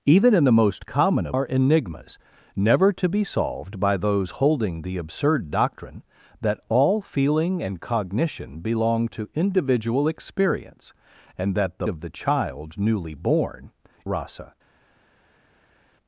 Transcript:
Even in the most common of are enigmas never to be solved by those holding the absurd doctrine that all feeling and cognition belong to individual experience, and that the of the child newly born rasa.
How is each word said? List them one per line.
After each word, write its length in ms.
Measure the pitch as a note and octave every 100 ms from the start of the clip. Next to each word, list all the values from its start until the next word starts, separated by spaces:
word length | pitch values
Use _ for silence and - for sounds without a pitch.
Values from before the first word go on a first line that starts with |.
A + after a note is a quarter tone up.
Even 280 | - F3+ A#3+
in 120 | G3+
the 60 | C#3
most 360 | A2+ G#2+ - -
common 400 | C#3 F3 D3 D#2+
of 100 |
are 140 | C3
enigmas 720 | C#3 C3 C3 D#3 G#2 D#2 - - _ _ _
never 360 | - G#2 C#3 G3
to 160 | F#3+ F3+
be 160 | G3+
solved 560 | G3+ - D2 B1+ E2+ G2
by 200 | G2 G2
those 320 | G#2 G2+ F#2
holding 500 | - C#3+ D3+ G#2 E2
the 160 | F2 F#2
absurd 540 | D#2+ - C#3+ D#3 D#2+
doctrine 520 | F#2+ B2+ - - F2 _ _ _ _
that 180 | A2 G#2+ _
all 340 | A#2 D3 G#3+
feeling 580 | - C#3+ C#3 D3+ E3+ F#3
and 220 | G2+ F2+
cognition 800 | - A#2 F#2+ G2+ D#3+ - B1+ D#2+
belong 480 | G2+ A2+ A2+ A2+ A#2
to 200 | - G#2+
individual 720 | - G3 F#3 C3+ B2 A2 B2 D3
experience, 840 | D#3+ - - G3 G#2 - - - _ _ - - -
and 180 | G2
that 220 | F#2+ F#2+ _
the 120 | F2
of 140 | E2
the 100 | E2
child 680 | - - C#3+ F2 C2+ D#2+ F2+
newly 360 | G#2 G#2+ E2
born 580 | D2+ F#2+ D#3+ B2+ B1+ G#2+ _ _ _
rasa. 500 | G2 F2+ C#2 - - _ _ _ _ _ _ _ _ _ _ _ _ _ _ _